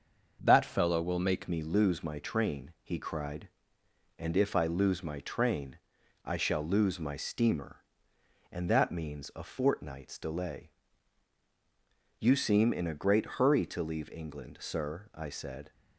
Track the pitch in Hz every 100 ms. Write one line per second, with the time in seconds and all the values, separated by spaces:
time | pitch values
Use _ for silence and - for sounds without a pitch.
0 | _ _ _ _ 107 127 - - 87 85
1 | 85 87 92 95 - 82 78 95 101 82
2 | 80 76 - 110 107 71 73 - - 85
3 | - 78 73 76 - _ _ _ _ _
4 | _ _ 82 85 101 87 82 87 98 90
5 | 80 73 - - 123 80 67 65 _ _
6 | _ _ - 87 - 82 78 101 101 87
7 | 76 71 - - 117 78 - - _ _
8 | _ _ _ _ _ 87 87 117 - 87
9 | 78 73 69 - 82 - 131 - 78 67
10 | 67 - 80 82 90 71 80 _ _ _
11 | _ _ _ _ _ _ _ _ _ _
12 | _ _ 110 135 - 104 117 82 85 76
13 | 95 107 - - 131 143 85 - 80 80
14 | 73 82 80 69 64 76 - 82 73 80
15 | 104 82 78 - 73 65 73 _ _